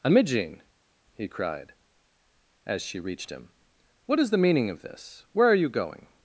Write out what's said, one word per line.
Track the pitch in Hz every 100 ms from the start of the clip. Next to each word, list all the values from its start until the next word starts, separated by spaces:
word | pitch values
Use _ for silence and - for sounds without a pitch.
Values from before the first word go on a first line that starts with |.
"Imogene," | 131 220 190 120 82 76 _ _ _ _ _ -
he | 101
cried, | - 90 73 69 _ _ _ _ _ _ _ _ _
as | - 95
she | - 95
reached | 90 87 -
him, | 64 60 _ _ _ _ _ -
"what | 311
is | 254
the | 202
meaning | 180 160 107
of | 85
this? | - - - - _
Where | 196 240
are | 202
you | 151
going?" | 117 85 - - _